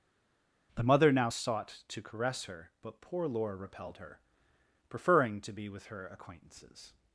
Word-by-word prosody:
'The 120 - -2
mother 145 +5 +7
now 125 -3 +3
sought 115 - -5
to - - -10
caress 130 +4 -5
her, 85 -4 -15
but 110 -1 -15
poor 175 -2 -5
Laura 110 -6 -4
repelled 95 0 -14
her, - - -18 0.7
preferring 135 - +3
to 110 +2 -12
be 105 0 -11
with 100 -1 -15
her 95 -4 -12
acquaintances. - - -20
110 Hz, 150 wpm, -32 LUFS, 100-130 Hz, 0.7 s, mother